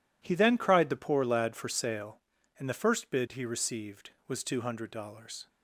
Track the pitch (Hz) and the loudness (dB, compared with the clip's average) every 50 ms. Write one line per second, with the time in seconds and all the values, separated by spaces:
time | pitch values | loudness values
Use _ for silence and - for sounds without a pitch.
0 | _ _ _ _ _ - 180 160 208 233 247 226 - - 190 175 160 139 139 - | _ _ _ _ _ -2 2 4 6 4 4 2 4 6 6 6 6 4 0 -4
1 | - - 147 139 135 120 120 117 113 113 113 - - 123 - - - 120 113 104 | 0 0 2 2 4 4 4 2 2 0 -2 -6 -8 -6 -4 -2 -2 -2 -4 -4
2 | 104 107 - _ _ _ _ _ _ _ _ - 139 131 120 - - 220 233 - | -8 -10 -14 _ _ _ _ _ _ _ _ -8 -6 -6 -4 2 2 2 2 2
3 | - _ - 131 123 120 - 131 127 113 120 - - - 127 113 104 104 98 - | -2 _ -2 0 0 -2 -4 -8 -6 -6 -4 -4 -4 -4 -4 -6 -8 -10 -14 -16
4 | - - _ _ _ - 135 - - - 143 123 110 123 117 113 113 101 - 113 | -20 -20 _ _ _ -8 -8 -6 -4 -2 -2 -2 -2 -4 -4 -6 -8 -8 -8 -10
5 | 104 107 107 110 113 - - - - _ _ _ | -10 -10 -14 -18 -16 -16 -16 -16 -16 _ _ _